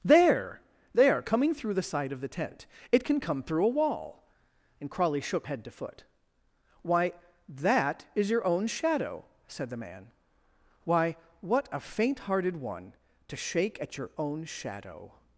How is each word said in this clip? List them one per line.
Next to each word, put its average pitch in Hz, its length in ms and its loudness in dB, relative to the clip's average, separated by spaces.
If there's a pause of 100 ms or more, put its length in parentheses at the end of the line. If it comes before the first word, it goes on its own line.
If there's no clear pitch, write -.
"There! 185 580 6 (320)
there! 220 280 6
coming 262 320 2
through 214 220 -4
the 175 80 0
side 143 280 -4
of 131 100 -6
the 135 60 -6
tent. - 380 -8 (260)
It 247 120 4
can 285 160 2
come 135 240 -2
through 160 220 2
a 226 40 6
wall!" 262 540 -2 (560)
and 139 100 -8
Crawley 151 320 0
shook - 260 -4
head 131 220 -8
to 123 60 -10
foot. - 320 -12 (800)
"Why, 175 320 2 (340)
that 151 580 0 (100)
is 208 140 2
your 226 160 2
own 180 220 2
shadow," 226 580 -2 (220)
said 127 220 -8
the 120 80 -8
man. 95 340 -14 (760)
"Why, 165 320 2 (240)
what 226 300 0
a 143 80 -6
faint 254 400 -2
hearted 185 380 -2
one 98 360 -8 (340)
to - 80 -10
shake - 460 -4
at - 160 -10
your 135 200 -8
own 151 280 -4
shadow." 98 680 -12 (240)